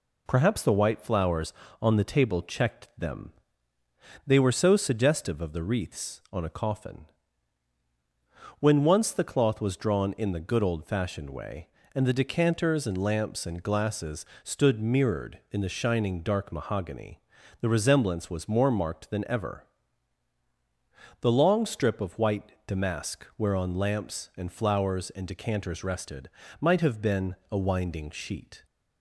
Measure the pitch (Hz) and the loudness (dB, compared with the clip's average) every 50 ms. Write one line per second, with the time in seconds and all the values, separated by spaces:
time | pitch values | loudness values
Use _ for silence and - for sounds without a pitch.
0 | _ _ _ _ _ - - 127 143 196 220 - - 135 104 98 104 107 110 - | _ _ _ _ _ 0 2 4 4 4 2 2 2 2 4 4 4 2 2 -2
1 | - - 113 101 95 90 85 80 82 - _ - - - - _ - 113 110 104 | -4 0 0 2 2 2 0 0 -4 -6 _ -18 -20 -20 -12 _ 2 4 4 4
2 | 98 - - 151 131 113 92 87 - - - - 127 113 - _ - _ _ - | 2 2 2 2 2 2 0 -4 -4 -4 -2 -2 -2 -2 -2 _ -20 _ _ -8
3 | 87 78 65 52 50 - _ _ _ _ _ _ _ _ _ _ _ _ _ _ | -6 -6 -6 -8 -12 -16 _ _ _ _ _ _ _ _ _ _ _ _ _ _
4 | _ - - - _ 135 135 139 131 127 120 - - 180 196 202 - - 123 107 | _ -20 -20 -18 _ 6 6 6 8 6 4 4 6 6 6 6 4 -2 0 4
5 | 123 143 156 - - 104 80 73 85 78 76 85 82 95 123 117 85 - - - | 4 4 4 2 -2 -6 -4 -4 -6 -6 -4 -4 -2 -2 -2 -2 -2 -6 -8 -12
6 | - - - - _ _ - 92 85 78 _ - 117 107 101 - - - - - | -12 -12 -12 -16 _ _ -6 -6 -6 -6 _ -4 -4 -4 -4 -6 -8 -14 -14 -14
7 | 76 _ _ _ _ _ _ _ _ _ _ _ _ _ _ _ _ _ _ _ | -18 _ _ _ _ _ _ _ _ _ _ _ _ _ _ _ _ _ _ _
8 | _ _ _ _ _ _ _ - - - - _ - 147 147 147 143 156 185 214 | _ _ _ _ _ _ _ -20 -20 -20 -10 _ 4 6 6 6 6 6 6 4
9 | 220 - - - 175 - - 135 120 110 104 - 110 101 92 - - 110 104 101 | 4 0 -2 -4 -4 -2 0 2 2 2 2 0 -2 -4 -4 -2 -2 0 0 2
10 | 98 98 92 - 110 101 90 82 85 - 120 117 104 92 85 80 76 - 110 98 | 0 -2 -2 -2 -4 -2 -2 -4 -4 0 0 2 2 2 -2 -4 -4 -4 -4 -4
11 | 92 85 - - 73 69 67 62 52 50 57 78 80 _ _ _ _ _ _ 135 | -4 -4 -6 -10 -10 -10 -10 -10 -10 -10 -12 -14 -16 _ _ _ _ _ _ 0
12 | 135 127 127 127 135 - - - 170 170 165 - 175 165 160 151 135 120 95 92 | 0 2 2 0 -2 -2 0 0 2 2 2 0 0 0 0 0 -2 -2 -2 0
13 | 95 104 107 107 107 - - - - 85 85 87 - 104 101 104 107 107 104 - | 0 0 0 0 -2 -4 -6 -10 -8 -8 -8 -6 -2 -2 0 0 0 -2 -4 -6
14 | 82 78 76 73 - - - - _ - - - 143 139 120 107 107 113 123 139 | -8 -8 -8 -10 -12 -18 -20 -20 _ -12 -2 2 4 4 4 2 0 0 2 2
15 | 139 120 87 69 58 55 - - _ _ - 104 98 90 - - - 120 117 113 | 2 2 0 -4 -6 -12 -14 -18 _ _ -4 -4 -4 -4 -4 -4 -2 0 0 0
16 | 107 98 92 85 82 - 104 98 95 - 90 78 - - 107 98 90 - 67 58 | 0 -2 -4 -4 -2 -2 -2 -2 -2 -6 -10 -10 -6 -4 -4 -4 -4 -6 -12 -12
17 | 50 50 - _ _ _ _ - - - - _ - 113 113 110 101 131 143 143 | -14 -16 -18 _ _ _ _ -20 -20 -20 -10 _ 0 2 2 2 4 4 4 4
18 | 117 95 87 85 - - 87 82 - - 107 117 131 139 120 98 85 80 82 _ | 4 2 -2 -4 -6 -8 -10 -8 -6 -2 2 2 2 2 2 0 -2 -4 -4 _
19 | - _ 107 104 104 - 123 117 87 58 - - _ _ _ _ _ _ _ _ | -8 _ -4 -4 -2 -4 -4 -6 -6 -8 -10 -12 _ _ _ _ _ _ _ _
20 | _ _ _ _ _ _ _ _ _ _ _ _ _ _ _ _ _ _ _ - | _ _ _ _ _ _ _ _ _ _ _ _ _ _ _ _ _ _ _ -20
21 | - - - _ - 123 117 127 147 185 208 226 226 - - - 143 117 107 - | -20 -20 -18 _ 0 2 4 6 6 4 4 2 0 -4 -2 0 0 0 0 0
22 | 101 85 - - 113 107 107 104 - - _ _ _ - 101 95 98 92 85 73 | -6 -6 -2 0 0 0 0 -2 -6 -14 _ _ _ -6 -4 -2 -2 -2 -4 -4
23 | - - - _ - - _ - 110 101 98 95 92 90 90 92 98 104 104 107 | -8 -10 -12 _ -16 -20 _ -2 0 0 0 0 0 -2 -2 0 0 0 -2 -2
24 | 98 - - - - - _ - 92 87 - - 113 107 104 101 98 95 95 92 | -4 -8 -12 -12 -14 -14 _ -8 -8 -8 -6 -2 0 2 2 2 2 0 -2 -4
25 | 90 - - 95 92 90 95 - - 117 110 101 - 92 82 - - 95 90 - | -6 -8 -10 -10 -8 -8 -8 -8 -4 -4 -4 -2 -2 -6 -8 -6 -4 -6 -6 -6
26 | - - 73 69 67 - _ - - - - - - 165 180 175 170 147 113 107 | -8 -12 -12 -12 -12 -16 _ -20 -20 -20 -12 -2 0 0 2 2 2 0 0 0
27 | 104 107 101 95 95 92 90 _ _ _ 110 98 95 95 92 92 92 90 80 80 | 0 0 2 2 0 -2 -6 _ _ _ -4 -2 0 0 0 0 -2 -4 -4 -6
28 | 76 73 - - - - 101 69 - _ - - _ _ _ _ _ _ _ _ | -10 -10 -12 -12 -10 -8 -10 -10 -10 _ -20 -20 _ _ _ _ _ _ _ _